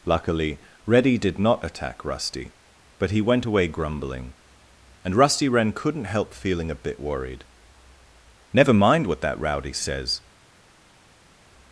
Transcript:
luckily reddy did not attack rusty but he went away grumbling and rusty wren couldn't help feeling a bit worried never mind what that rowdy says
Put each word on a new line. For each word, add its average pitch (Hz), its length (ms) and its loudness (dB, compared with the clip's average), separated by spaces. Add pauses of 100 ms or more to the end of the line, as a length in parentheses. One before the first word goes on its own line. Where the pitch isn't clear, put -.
luckily 80 540 0 (280)
reddy 123 320 4
did 92 180 0
not 113 260 0
attack 71 400 -10
rusty 65 500 -8 (440)
but 90 140 -2
he 107 100 2
went 120 260 2
away 101 220 2
grumbling 69 640 -6 (720)
and 92 100 -2
rusty 143 320 4
wren 117 240 2
couldn't 151 340 -6
help 101 280 -4
feeling 85 380 -4
a 73 140 -10
bit 73 160 -6
worried 65 420 -8 (1080)
never 139 200 6
mind 113 340 4
what 80 120 -2
that 69 180 -2
rowdy 69 360 -4
says 67 480 -6 (1500)